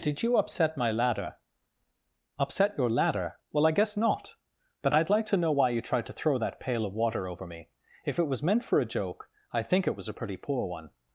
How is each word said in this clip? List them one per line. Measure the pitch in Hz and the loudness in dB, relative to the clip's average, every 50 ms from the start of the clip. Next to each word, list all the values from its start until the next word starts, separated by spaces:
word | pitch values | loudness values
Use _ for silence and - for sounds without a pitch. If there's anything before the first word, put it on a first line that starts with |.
"Did | - 156 147 - - | -2 -2 -2 0 0
you | 233 240 | 2 2
upset | 220 - - - - 165 151 - | 2 2 0 0 0 0 0 2
my | 139 123 117 | 0 0 0
ladder?" | 107 113 120 123 113 104 92 82 - _ _ _ _ _ _ _ _ _ _ _ _ _ _ _ _ _ _ _ _ - | 2 2 2 2 0 0 -4 -6 -8 _ _ _ _ _ _ _ _ _ _ _ _ _ _ _ _ _ _ _ _ -4
"Upset | 139 - - - 196 214 - | -4 -2 2 0 0 0 2
your | - 127 117 | 0 0 2
ladder? | 113 139 165 170 117 98 90 85 - _ _ _ | 2 2 2 2 0 0 -2 -4 -6 _ _ _
Well, | - 151 151 | 0 2 4
I | 160 | 4
guess | 156 196 214 214 - | 4 2 0 2 0
not! | 208 220 220 127 - - - - _ _ _ _ _ _ _ _ _ | 0 0 0 0 -2 -6 -18 -20 _ _ _ _ _ _ _ _ _
But | - 135 147 | 0 2 2
I'd | 156 165 - | 2 4 4
like | 202 220 220 | 2 0 2
to | - 208 | 0 0
know | 180 170 160 | 2 2 2
why | 151 139 135 123 | 2 2 2 2
you | 120 117 | 2 -2
tried | - - - 120 110 | -2 0 -2 -2 -2
to | - 104 | -4 -10
throw | - - 156 139 | -2 0 0 2
that | 123 117 98 - | 2 0 -2 -4
pail | - - 135 123 113 110 | -4 -4 -2 -2 0 -2
of | 101 98 | -2 -2
water | 110 113 113 107 107 92 | -2 -2 0 0 -2 -4
over | 92 90 - 92 | -4 -6 -6 -8
me. | 85 85 82 80 _ _ _ _ _ - - _ | -10 -10 -12 -14 _ _ _ _ _ -20 -8 _
If | 143 135 - | -4 0 0
it | 170 | 0
was | 143 135 113 139 | 0 0 0 2
meant | 165 208 240 | 2 2 0
for | - - - | 2 2 2
a | - 123 | 2 2
joke, | 110 - 113 98 90 85 _ - _ _ _ _ _ | 2 -2 -2 -2 -2 -6 _ -14 _ _ _ _ _
I | - 117 113 | -4 -4 0
think | - 180 196 180 | 2 0 2 2
it | 143 107 | 0 -4
was | 98 95 | -4 -6
a | 110 | -10
pretty | - - 120 101 95 | -8 -6 -6 -6 -6
poor | - - - 139 127 107 | -8 -6 -4 -4 -4 -4
one." | 90 87 82 82 78 _ _ _ _ | -4 -6 -8 -10 -14 _ _ _ _